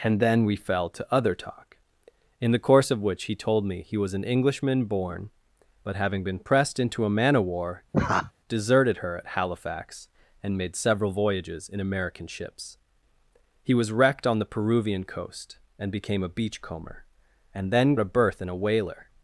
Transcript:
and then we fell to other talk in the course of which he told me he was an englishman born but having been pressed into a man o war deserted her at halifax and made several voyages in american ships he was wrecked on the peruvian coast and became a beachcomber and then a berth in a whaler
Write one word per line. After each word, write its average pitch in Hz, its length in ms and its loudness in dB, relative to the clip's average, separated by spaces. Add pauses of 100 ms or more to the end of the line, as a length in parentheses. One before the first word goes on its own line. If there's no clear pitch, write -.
and 110 160 2
then 113 260 4
we 104 100 2
fell 90 340 -2
to - 220 -10
other 110 240 2
talk - 420 -18 (640)
in 117 120 2
the 120 140 2
course 135 240 6
of 110 140 0
which 95 220 0
he 107 100 -2
told 110 300 0
me 92 180 -4
he - 140 -6
was 98 180 -2
an 98 80 -2
englishman 131 600 0
born 95 440 -4 (540)
but 101 140 -6
having 98 260 0
been 92 160 -4
pressed 139 400 2
into 120 240 0
a 107 60 2
man 117 260 4
o 120 60 4
war 90 420 -4 (640)
deserted 117 480 4
her 87 200 -8
at - 100 -14
halifax 85 840 -6 (340)
and 98 140 -2
made 92 180 -4
several 104 380 0
voyages 92 560 -2
in 101 100 -8
american 95 480 -4
ships - 500 -12 (880)
he 131 100 0
was 113 200 2
wrecked 131 340 2
on 113 120 2
the 104 60 0
peruvian 107 600 0
coast - 520 -12 (220)
and 101 100 -4
became 101 320 -2
a 90 80 -2
beachcomber - 760 -8 (500)
and 98 160 -4
then 131 280 4
a 104 60 2
berth 107 340 2
in 90 80 -6
a 90 80 -6
whaler 104 540 -2 (140)